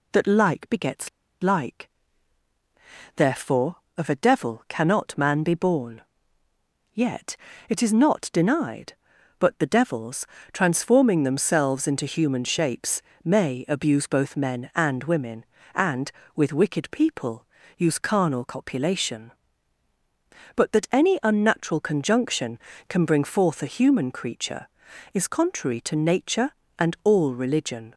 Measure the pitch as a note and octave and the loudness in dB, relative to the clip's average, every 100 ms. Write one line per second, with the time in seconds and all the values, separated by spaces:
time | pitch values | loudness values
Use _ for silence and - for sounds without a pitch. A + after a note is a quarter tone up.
0 | _ - - G#3 G3+ C#3 - A3 C#3 - | _ 0 2 4 2 0 -6 -4 -4 -8
1 | - _ _ _ F3+ F#3+ B2 _ - _ | -14 _ _ _ 0 0 -2 _ -20 _
2 | _ _ _ _ _ _ _ _ - - | _ _ _ _ _ _ _ _ -20 -20
3 | - - C#3+ B2 - C3 C3+ - _ - | -18 0 2 2 0 0 0 -6 _ -8
4 | D3+ D3 A#3+ C4 B2 A2+ _ - D#3+ G#3 | -4 0 2 2 -2 -8 _ 0 2 2
5 | - - C#3+ D3 D#3 E3+ F#3 E3 A#2 A2+ | -2 -2 0 2 0 0 0 -2 -4 -16
6 | _ _ _ _ _ _ _ _ _ - | _ _ _ _ _ _ _ _ _ -4
7 | A#3+ - - - - - - A3+ A3+ G#3+ | -4 -4 -12 -16 -18 -20 -6 -2 2 4
8 | D4 - - F3 F3+ D#4+ D3+ A2 - _ | 4 2 -2 0 2 2 -2 -10 -16 _
9 | _ _ _ _ F3+ _ D#3 A3+ B3 A#2 | _ _ _ _ 0 _ 0 2 2 -4
10 | A2+ C3 - - - - F3+ E3 - B3 | -8 -10 -12 -16 -18 0 0 0 4 4
11 | B3+ F3 C3+ C3+ - E3 C#3 C3+ D3+ C#3 | 6 4 2 0 0 2 2 -2 -2 -4
12 | C#3+ - D3+ C3 B2 - D3+ A2+ - - | -4 -2 0 0 -2 -2 -2 -4 -6 -6
13 | _ _ E3 G#3+ D#3+ B2+ - C#3+ D3+ C#3+ | _ _ 0 2 2 -4 -6 -2 2 2
14 | - C#3 C#3 D3 C3+ B2 B2+ - D#3 B2+ | 2 0 0 -2 -4 -4 -6 -2 -2 -2
15 | C3+ E3+ A#2+ A2+ - _ - - F#3 B2+ | -2 -2 -2 -12 -18 _ -8 -2 -2 -2
16 | C#3 _ - - C#3+ C#3+ - - - - | -6 _ -12 -2 0 2 0 0 -8 -2
17 | D#4 - B2 A2+ _ _ - _ E3+ - | -2 0 -8 -8 _ _ -20 _ 0 0
18 | - G#3 F3 B2+ B2 C#3+ - C3 D#3 F#3+ | 0 2 2 0 -6 -12 -8 -4 -2 -2
19 | - A2+ A#2 _ _ _ _ _ _ _ | -4 -8 -14 _ _ _ _ _ _ _
20 | _ _ _ - - - - G#3+ - B3 | _ _ _ -20 -8 0 2 2 2 2
21 | F4+ F#4+ A3 G#3 G#3+ - - D#3 - D3+ | 4 2 2 2 2 0 -2 -4 -2 -4
22 | C#3 A3+ - - A#2+ A#2 - - _ F3+ | 0 0 0 -4 -6 -8 -18 -20 _ 0
23 | D#3 D3+ C#3 - F3+ - C#3+ - C4 B3+ | 4 2 2 0 0 0 -10 2 4 4
24 | B2+ - B2 - - - - _ - - | 0 -6 -10 -8 -10 -10 -14 _ -20 -20
25 | - G3+ - - E4+ - C#3 A#2 - D#3 | -6 -4 -2 0 0 0 -4 -4 -4 -2
26 | D#3 F3+ - A3 C4+ _ _ - E3 - | 0 0 -2 -2 -2 _ _ -4 -4 0
27 | G#3 G#3 D3 B2 B2+ D3 - A#2 A2 | 2 4 2 -2 -2 -2 -4 -12 -14